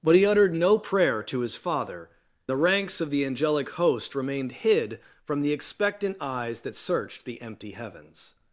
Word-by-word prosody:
But 160 +1 +6
he 190 +2 +8
uttered 205 -4 +5
no 180 +6 +4
prayer 190 - +1
to 130 - -4
his 120 -2 -2
Father, 85 -1 -5 0.4
the 130 - -1
ranks 190 +4 +2
of 160 -3 -3
the 140 -1 +1
angelic 140 +1 -1
host 175 -4 0
remained 135 -1 -4
hid 445 +1 +1 0.3
from 145 -1 -3
the 145 +1 0
expectant 205 +5 -1
eyes 120 -4 -5
that - - -8
searched - - -2
the 120 -1 -10
empty 110 -3 -13
heavens. 80 -8 -12
145 Hz, 175 wpm, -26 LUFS, 120-190 Hz, 0.4 s, he